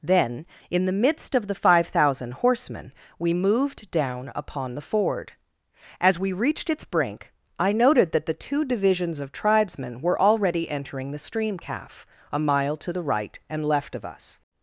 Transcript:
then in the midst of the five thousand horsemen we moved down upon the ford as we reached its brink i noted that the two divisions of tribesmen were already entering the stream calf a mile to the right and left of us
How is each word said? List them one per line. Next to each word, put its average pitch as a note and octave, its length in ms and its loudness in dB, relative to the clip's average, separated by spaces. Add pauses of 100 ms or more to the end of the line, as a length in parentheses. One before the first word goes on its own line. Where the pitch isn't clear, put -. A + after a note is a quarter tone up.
then D3 440 0 (240)
in F3+ 140 2
the F#3+ 140 0
midst C#4+ 360 0
of G#3+ 120 0
the G3 80 -4
five E3+ 340 4
thousand C3+ 460 2
horsemen - 560 0 (280)
we E3+ 160 0
moved G#3+ 560 0
down C3 420 -2
upon C3 400 -6
the C3+ 80 -6
ford C#3+ 520 -2 (680)
as F#3 180 4
we F#3+ 160 -2
reached B3+ 380 -2
its D#4 140 -2
brink B2 460 -2 (280)
i F#3+ 120 2
noted A#3 400 6
that D#3 140 2
the D#3+ 80 -2
two C#4+ 320 -4
divisions F3+ 540 0
of C#3 120 -8
tribesmen F3 680 0
were E3+ 180 0
already F#3+ 480 2
entering C#3 440 -6
the D3 80 -6
stream A3 400 -4
calf - 500 -10 (240)
a D3 80 -4
mile C#3+ 380 2
to E3 160 -6
the F3 100 -4
right A2 340 -2 (120)
and D3+ 160 -6
left D3 320 -2
of G2+ 80 -8
us - 340 -10 (240)